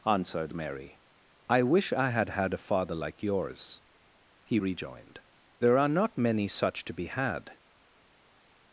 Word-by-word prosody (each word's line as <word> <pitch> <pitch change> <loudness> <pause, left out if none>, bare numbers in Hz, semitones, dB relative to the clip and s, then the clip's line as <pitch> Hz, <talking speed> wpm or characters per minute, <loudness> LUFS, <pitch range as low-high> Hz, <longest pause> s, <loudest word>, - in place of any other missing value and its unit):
answered 90 -7 0
Mary. 70 -5 -8 0.5
"I 125 +2 +6
wish 180 +11 +4
I 130 0 +2
had 110 -4 +1
had 95 -1 -1
a - - -13
father 95 -2 0
like 75 +2 -7
yours," 100 -2 -3 0.6
he 115 - +2
rejoined. 95 -5 -3 0.4
"There 120 +2 +6
are 145 +1 +5
not 190 +7 +1
many 110 -5 +2
such - - 0
to - - -8
be - - -6
had." - - -3
105 Hz, 145 wpm, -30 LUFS, 90-125 Hz, 0.6 s, I